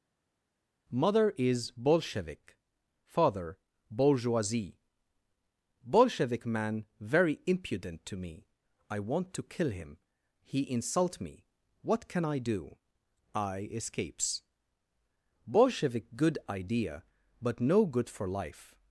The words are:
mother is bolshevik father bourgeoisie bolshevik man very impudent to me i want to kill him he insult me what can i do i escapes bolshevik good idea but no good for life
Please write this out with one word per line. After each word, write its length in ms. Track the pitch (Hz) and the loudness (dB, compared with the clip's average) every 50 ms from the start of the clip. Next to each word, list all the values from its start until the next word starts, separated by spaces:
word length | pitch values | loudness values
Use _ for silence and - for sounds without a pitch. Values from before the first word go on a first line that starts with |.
| _ _ _ _ _ _ _ _ _ _ _ _ _ _ _ _ _ _ | _ _ _ _ _ _ _ _ _ _ _ _ _ _ _ _ _ _
mother 440 | 117 123 151 196 202 220 220 208 - | 0 2 2 4 4 4 2 2 2
is 380 | - 127 127 127 120 120 - - | 0 2 2 2 0 -2 -8 -12
bolshevik 800 | 117 117 143 160 165 160 - - 107 87 76 71 _ _ - _ _ _ _ _ _ _ _ _ _ _ | -2 2 4 4 4 2 -2 -6 -6 -6 -8 -12 _ _ -20 _ _ _ _ _ _ _ _ _ _ _
father 540 | _ - 175 165 139 98 98 87 82 98 _ _ _ _ _ _ _ | _ 0 2 2 4 2 0 -8 -8 -10 _ _ _ _ _ _ _
bourgeoisie 840 | 107 113 135 147 143 127 113 123 117 117 107 101 117 120 101 78 - _ _ _ _ _ _ _ _ _ _ _ _ _ _ _ _ _ _ _ _ _ | -2 2 4 4 4 4 2 0 2 2 0 0 -2 -2 -4 -6 -12 _ _ _ _ _ _ _ _ _ _ _ _ _ _ _ _ _ _ _ _ _
bolshevik 640 | _ 117 139 214 254 233 - - 151 120 120 113 - | _ 4 6 6 6 6 4 0 0 0 0 -2 -2
man 400 | 120 113 110 110 107 110 110 107 _ _ _ | -2 -2 0 0 0 -2 -4 -6 _ _ _
very 400 | 107 107 135 170 185 160 147 - _ | -6 0 2 4 4 4 0 -2 _
impudent 580 | - 185 185 185 - - 95 - 90 85 80 _ | 0 0 0 0 -6 -6 -6 -6 -8 -12 -12 _
to 120 | - 107 | -10 -8
me 280 | 92 90 87 80 - _ _ _ _ _ _ _ _ _ _ | -8 -8 -10 -10 -14 _ _ _ _ _ _ _ _ _ _
i 80 | 107 104 | -6 -6
want 340 | 101 104 135 180 180 185 - | -2 -2 -2 -2 -2 -4 -8
to 100 | - - | -10 -10
kill 260 | _ - - 170 135 | _ -4 -2 -2 -2
him 280 | 101 90 85 71 73 _ _ _ _ _ _ _ _ _ | -2 -4 -10 -12 -16 _ _ _ _ _ _ _ _ _
he 260 | _ - - 135 139 - | _ -4 -2 -2 -2 0
insult 520 | 127 120 - - - 180 180 175 - - | -2 -4 -4 -2 0 0 0 0 -2 -8
me 260 | 95 76 69 - _ _ _ _ _ _ _ _ | -12 -12 -12 -18 _ _ _ _ _ _ _ _
what 260 | - 135 214 226 - - | -2 -2 -2 -2 -2 -6
can 160 | - 180 165 | -4 -2 -2
i 160 | 151 147 139 | 0 -2 -2
do 380 | 120 117 110 95 73 69 - _ _ _ _ _ _ _ _ _ _ _ | -2 -2 -2 -2 -4 -10 -18 _ _ _ _ _ _ _ _ _ _ _
i 360 | _ 107 104 98 95 95 101 - | _ -4 -4 -2 -4 -6 -8 -8
escapes 720 | 107 113 - - - - 101 78 - - - - - - _ _ _ _ _ _ _ _ _ _ _ _ _ _ _ _ _ _ _ _ _ | -8 -8 -8 -6 -6 -6 -6 -6 -4 -6 -4 -4 -4 -8 _ _ _ _ _ _ _ _ _ _ _ _ _ _ _ _ _ _ _ _ _
bolshevik 720 | 107 113 208 254 262 233 - 156 135 117 117 - _ 117 | 2 6 6 6 6 4 0 -2 0 -2 -2 -6 _ -2
good 240 | 113 151 165 143 - - - | 2 2 2 2 0 -6 -6
idea 540 | 101 95 92 92 117 120 107 85 73 73 - _ _ _ _ _ _ _ | -6 -6 -2 0 0 0 0 -2 -6 -10 -14 _ _ _ _ _ _ _
but 200 | 117 120 117 - | -4 -4 -2 0
no 260 | 123 131 175 214 226 | 2 4 4 4 4
good 240 | 170 120 123 117 - | 4 2 -2 -2 -2
for 180 | - - 104 92 | -6 -8 -6 -4
life 480 | 92 98 90 73 - - - - - _ _ _ | -4 -4 -6 -6 -10 -16 -20 -20 -20 _ _ _